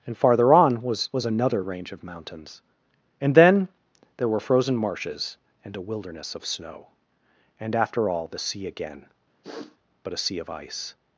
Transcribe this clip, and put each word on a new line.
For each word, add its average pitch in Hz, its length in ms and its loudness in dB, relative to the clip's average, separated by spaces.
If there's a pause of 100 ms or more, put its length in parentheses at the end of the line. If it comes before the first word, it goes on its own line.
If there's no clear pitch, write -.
And 117 120 -10
farther 123 360 6
on 139 280 6
was 120 300 -4
was 123 140 -4
another 117 360 0
range 92 320 -8
of 90 120 -16
mountains; 85 580 -16 (580)
and 139 140 0
then 185 340 8 (500)
there 120 120 0
were 107 100 0
frozen 127 380 2
marshes 87 600 -6 (280)
and 98 100 -12
a 98 60 -10
wilderness 90 540 -10
of - 100 -14
snow, - 440 -12 (720)
and 110 160 -4
after 113 320 0
all 85 200 -2
the - 120 -12
sea 98 280 -8
again, 76 400 -10 (960)
but 90 120 -10
a 85 40 -6
sea 90 220 -6
of 80 100 -10
ice. - 460 -12 (220)